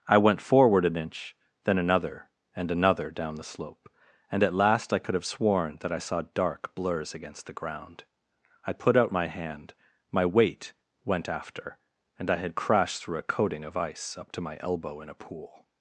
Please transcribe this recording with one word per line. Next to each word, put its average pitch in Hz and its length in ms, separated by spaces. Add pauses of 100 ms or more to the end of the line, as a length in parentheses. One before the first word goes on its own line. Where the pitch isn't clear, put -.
I 104 100
went 104 240
forward 120 440
an 82 120
inch, - 380 (280)
then 95 140
another 87 520 (260)
and 87 160
another 87 400
down 80 240
the 78 80
slope, - 460 (420)
and 101 100
at 95 120
last 104 380
I 101 80
could - 140
have 87 120
sworn 92 560
that 85 100
I 82 80
saw 85 240 (100)
dark - 400
blurs 87 400
against 78 320
the - 80
ground. 78 500 (600)
I 95 80
put 120 220
out 120 180
my 87 160
hand, 80 460 (380)
my 92 140
weight 90 480 (300)
went 90 240
after, - 520 (400)
and 92 100
I 90 80
had 87 180
crashed - 480
through 82 140
a 78 60
coating 80 420
of 82 120
ice 82 400
up - 160
to - 80
my 76 200
elbow 78 400
in 76 80
a 71 60
pool. - 500 (160)